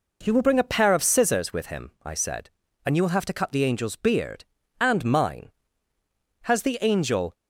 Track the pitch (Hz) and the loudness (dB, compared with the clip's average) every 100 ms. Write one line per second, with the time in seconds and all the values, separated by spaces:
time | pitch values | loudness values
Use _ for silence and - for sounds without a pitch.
0 | _ _ - 233 269 262 247 - 214 175 | _ _ 0 2 4 2 0 2 4 4
1 | - - 220 98 85 85 - 69 60 _ | 2 2 2 0 -2 -6 -6 -10 -12 _
2 | 78 78 - 60 - _ _ _ - 151 | -12 -8 -6 -8 -12 _ _ _ -2 0
3 | 180 185 - - 190 139 135 117 113 - | 2 0 -4 -6 -4 0 0 -2 -4 -2
4 | 226 190 67 - - _ _ _ 254 208 | 0 0 -4 -12 -20 _ _ _ 0 0
5 | 117 147 110 64 - _ _ _ _ _ | 2 0 0 -6 -18 _ _ _ _ _
6 | _ _ _ _ - 233 277 240 220 202 | _ _ _ _ -2 0 0 0 0 2
7 | 135 104 87 _ | 2 0 -2 _